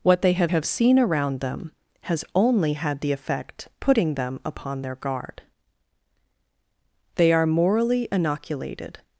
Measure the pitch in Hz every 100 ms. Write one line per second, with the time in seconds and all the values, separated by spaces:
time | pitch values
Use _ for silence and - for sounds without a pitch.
0 | 185 180 185 180 170 170 - - 233 262
1 | 226 156 143 135 131 131 160 _ _ _
2 | - 165 - 185 233 233 156 147 156 139
3 | 147 139 - 139 - - - _ - 262
4 | 165 139 127 131 - - 135 135 135 131
5 | 139 131 - - _ _ _ _ _ _
6 | _ _ _ _ _ _ _ _ _ _
7 | _ - 170 165 160 160 175 220 233 247
8 | 240 190 165 147 - 139 131 - - -
9 | _